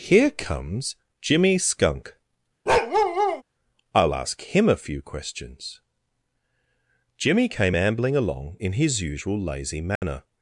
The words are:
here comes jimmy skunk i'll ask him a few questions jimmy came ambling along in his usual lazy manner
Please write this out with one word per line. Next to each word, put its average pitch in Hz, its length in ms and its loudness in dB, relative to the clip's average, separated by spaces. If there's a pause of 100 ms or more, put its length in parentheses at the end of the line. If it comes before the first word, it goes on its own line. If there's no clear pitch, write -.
here 247 300 6
comes 78 640 -6 (260)
jimmy 185 380 4
skunk - 560 0 (1800)
i'll 80 200 4
ask - 260 -8
him 196 300 2
a 95 60 4
few 69 260 -10
questions - 800 -14 (1400)
jimmy 220 280 2
came 92 300 0
ambling 113 400 0
along 80 460 -2
in 98 180 -2
his 139 220 0
usual 82 360 -4
lazy 76 440 -6
manner 92 420 -4 (180)